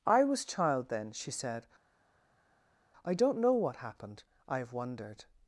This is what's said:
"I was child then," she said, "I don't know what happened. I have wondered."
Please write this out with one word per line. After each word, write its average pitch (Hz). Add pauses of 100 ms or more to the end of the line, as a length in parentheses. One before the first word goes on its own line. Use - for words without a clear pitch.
"I 247
was 277
child 139
then," 110
she -
said, 117 (1400)
"I 180
don't 254
know 240
what 180
happened. 104 (220)
I 131
have 123
wondered." 120 (220)